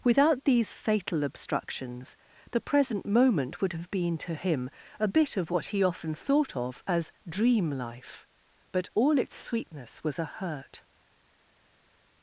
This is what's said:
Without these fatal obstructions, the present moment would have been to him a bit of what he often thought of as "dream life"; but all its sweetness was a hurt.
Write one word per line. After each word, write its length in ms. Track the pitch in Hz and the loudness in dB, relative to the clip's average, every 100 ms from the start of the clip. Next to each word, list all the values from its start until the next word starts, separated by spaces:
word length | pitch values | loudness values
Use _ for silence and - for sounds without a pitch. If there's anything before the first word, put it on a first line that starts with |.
Without 420 | 247 233 294 269 | 4 4 4 4
these 280 | - 240 214 | 4 2 2
fatal 500 | - - 214 - 160 | -4 0 0 0 -2
obstructions, 920 | 143 - - 147 - - 127 123 131 - _ - - | -2 -4 -4 -4 -4 -8 -8 -8 -12 -18 _ -20 -6
the 100 | 233 | -6
present 440 | - 285 269 226 | 0 2 2 -2
moment 560 | 202 214 262 185 131 - | 2 4 6 4 0 -2
would 120 | 190 | -2
have 180 | 165 170 | -2 -4
been 260 | 196 175 165 | -2 0 -2
to 180 | - | -4
him 360 | 160 185 139 127 - - - | -4 0 -2 -2 -10 -20 -4
a 100 | 208 | 0
bit 280 | 262 302 202 | 2 2 0
of 140 | 165 | 0
what 160 | 170 - | -2 -2
he 180 | 202 | 0
often 300 | 185 180 160 | 0 0 -6
thought 420 | 151 - 285 285 127 | -4 2 2 2 -2
of 260 | 123 - - | -4 -6 -2
as 240 | 170 160 _ - | -2 -2 _ -8
"dream 420 | 185 240 233 170 | 0 2 4 2
life"; 560 | 139 120 120 - - _ _ _ _ _ | -2 -6 -8 -14 -18 _ _ _ _ _
but 160 | 180 185 | -4 0
all 240 | - 269 285 | 2 4 4
its 180 | - - | 0 -8
sweetness 680 | - 233 - 151 120 - | -4 -4 -4 -12 -12 -4
was 160 | 156 143 | -4 -2
a 60 | |
hurt. 600 | 156 - 185 143 - - _ _ _ _ _ _ _ _ _ _ _ _ _ _ | -6 -6 -6 -6 -10 -18 _ _ _ _ _ _ _ _ _ _ _ _ _ _